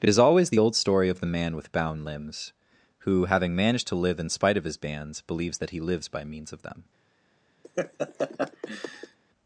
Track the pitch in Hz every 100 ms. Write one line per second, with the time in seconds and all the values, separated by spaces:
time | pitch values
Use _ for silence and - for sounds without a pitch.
0 | 107 101 127 175 180 110 113 113 - 95
1 | 92 92 87 85 85 80 - 85 80 78
2 | 76 73 76 - - _ _ _ _ _
3 | - 95 90 95 90 87 107 120 - 90
4 | 90 82 82 - 98 101 78 76 76 76
5 | 76 78 - 82 87 - 78 82 80 87
6 | - - 73 78 76 - - - 92 _
7 | _ _ _ _ _ _ - - 170 -
8 | - - - - - - - 214 - -
9 | - _ _ _